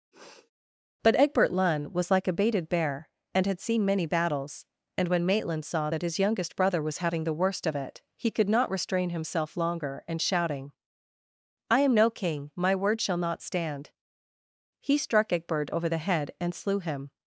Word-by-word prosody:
But 225 Hz, -, +7 dB
Egbert 280 Hz, +2 st, +5 dB
Lunn 175 Hz, -5 st, 0 dB
was 180 Hz, +1 st, -1 dB
like 190 Hz, 0 st, +3 dB
a 185 Hz, -, +2 dB
baited 200 Hz, -3 st, +1 dB
bear 155 Hz, -3 st, -1 dB, 0.2 s
and 190 Hz, +1 st, +2 dB
had 195 Hz, -1 st, -2 dB
seen 230 Hz, -3 st, +1 dB
many 195 Hz, -3 st, +2 dB
battles, 150 Hz, -4 st, -2 dB, 0.3 s
and 180 Hz, -1 st, +1 dB
when 175 Hz, -1 st, +2 dB
Maitland 170 Hz, -5 st, 0 dB
saw 155 Hz, -2 st, -2 dB
that 160 Hz, +2 st, -2 dB
his 170 Hz, 0 st, -2 dB
youngest 195 Hz, -3 st, 0 dB
brother 185 Hz, -4 st, +2 dB
was 155 Hz, 0 st, -3 dB
having 170 Hz, -2 st, -1 dB
the 160 Hz, -, 0 dB
worst 185 Hz, +2 st, -1 dB
of 155 Hz, -2 st, 0 dB
it, 135 Hz, -2 st, -7 dB
he 230 Hz, -, -1 dB
could 215 Hz, -2 st, +1 dB
not 230 Hz, +2 st, +3 dB
restrain 185 Hz, -1 st, -1 dB
himself 160 Hz, -1 st, -3 dB
longer, 165 Hz, -5 st, -3 dB
and 165 Hz, -1 st, -3 dB
shouting, 150 Hz, -7 st, 0 dB, 1.0 s
"I 240 Hz, +4 st, +6 dB
am 275 Hz, -4 st, +4 dB
no 220 Hz, +2 st, +6 dB
king; 155 Hz, -9 st, -4 dB
my 185 Hz, +2 st, +3 dB
word 205 Hz, +4 st, 0 dB
shall 180 Hz, -3 st, +1 dB
not 170 Hz, -1 st, -2 dB
stand," 155 Hz, -5 st, -4 dB, 0.9 s
he 285 Hz, +1 st, +2 dB
struck 215 Hz, -8 st, +2 dB
Egbert 160 Hz, -4 st, -1 dB
over 165 Hz, 0 st, -1 dB
the 165 Hz, 0 st, 0 dB
head 160 Hz, -3 st, -1 dB
and 175 Hz, 0 st, -2 dB
slew 200 Hz, 0 st, -1 dB
him. 145 Hz, -6 st, -6 dB
175 Hz, 185 wpm, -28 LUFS, 160-195 Hz, 1.0 s, But